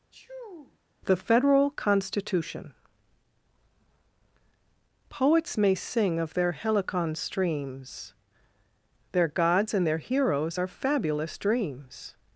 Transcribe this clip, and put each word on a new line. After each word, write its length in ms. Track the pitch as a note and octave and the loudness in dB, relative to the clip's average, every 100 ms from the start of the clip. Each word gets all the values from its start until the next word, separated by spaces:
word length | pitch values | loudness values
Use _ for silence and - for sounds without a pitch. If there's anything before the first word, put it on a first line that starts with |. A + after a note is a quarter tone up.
| _ - - C5 A4+ E4+ C#4 _ _ _ - | _ -20 -16 -14 -12 -14 -18 _ _ _ -2
THE 120 | F#3 | -2
FEDERAL 540 | - A#3 C#4 C#4 C#4 | 2 2 4 4 2
CONSTITUTION 1000 | - - G3+ - G#3 - F3+ D#3+ - D#3 - _ _ _ _ _ _ _ _ _ _ _ _ _ _ _ _ _ _ _ _ _ _ _ | 0 0 0 0 -6 -2 -4 -2 -10 -14 -20 _ _ _ _ _ _ _ _ _ _ _ _ _ _ _ _ _ _ _ _ _ _ _
Poets 480 | - C4+ E4 D#4+ - | 0 4 4 2 2
may 160 | G3+ | 4
sing 440 | F#3+ - A#3 G3+ E3 | 2 0 0 2 2
of 140 | D#3+ | 0
their 200 | - F3 | 0 0
Helicon 640 | D#3 A3 G#3+ F#3 F3+ E3 | 0 0 2 2 -2 0
streams; 1000 | D#3 - F#3+ F#3 D3+ C#3 C3+ C3 - - _ _ _ _ _ _ _ _ _ _ | -2 -4 -2 0 0 -4 -8 -12 -16 -18 _ _ _ _ _ _ _ _ _ _
Their 160 | F3+ E3 | 0 0
gods 460 | - E3+ F3+ G#3+ | 2 2 2 2
and 120 | G3+ E3+ | 0 2
their 120 | D#3 | 0
heroes 600 | - C4 B3+ C#3+ D#3+ E3+ | -2 0 2 0 0 -2
are 120 | F#3 | -6
fabulous 720 | - C4 D4 D#3+ D3+ D#3+ - | -2 -2 0 0 -2 -4 -4
dreams! 720 | G3 A#3+ E3+ B2+ B2+ - - _ _ | -2 0 -2 -6 -14 -18 -18 _ _